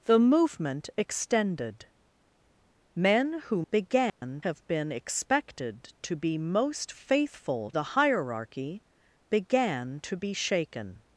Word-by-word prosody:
The 225 0 +8
movement 230 - +4
extended. 175 - -1 1.1
Men 235 - +4
who 215 - -1
began 205 - +1
have 165 -3 -5
been 155 -3 -1
expected 130 - -2
to 175 - -4
be 160 +1 -2
most 210 - -1
faithful 270 - -1
the 155 - -3
hierarchy 140 - +1 0.5
began 185 - +1
to 195 - -5
be 200 +2 -5
shaken. 120 - -2
175 Hz, 100 wpm, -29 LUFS, -, 1.1 s, The